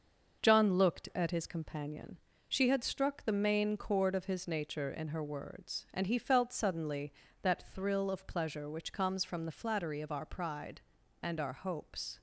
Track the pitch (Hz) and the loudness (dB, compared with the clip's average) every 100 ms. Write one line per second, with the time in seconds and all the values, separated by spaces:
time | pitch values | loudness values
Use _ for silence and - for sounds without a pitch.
0 | _ _ _ _ 220 220 214 185 185 - | _ _ _ _ 8 8 8 6 6 4
1 | - - 170 170 - 170 156 156 147 151 | -6 -2 0 0 -2 -6 -4 -4 -4 -6
2 | - 180 _ _ _ - 254 269 - - | -10 -14 _ _ _ 2 4 4 0 0
3 | 277 277 - 202 208 208 208 208 - 196 | -2 0 0 2 4 4 2 -2 0 2
4 | 190 185 185 185 - 160 147 - 139 - | 4 2 -2 -4 -2 -2 -2 -4 -4 -4
5 | 156 156 147 147 - - - - - - | -4 -4 -4 -6 -8 -12 -10 -10 -6 -4
6 | 185 240 - 254 247 - 202 165 156 143 | 0 -2 4 2 2 0 0 0 -2 -4
7 | 147 - - _ 190 175 - 196 196 196 | -6 -10 -20 _ 0 0 -4 -4 0 0
8 | 196 190 - 175 160 151 147 160 - - | 0 -4 -4 -2 -2 -4 -6 -8 -8 -2
9 | 185 190 - 170 165 - 226 214 165 147 | 0 0 -4 -4 -4 -6 -4 -2 -2 -4
10 | 151 147 160 - 170 147 - 165 _ _ | -4 -4 -6 -4 -4 -4 -8 -12 _ _
11 | _ _ 175 160 139 135 190 160 - - | _ _ -4 -2 -4 -4 -4 -4 -6 -10
12 | - - | -10 -10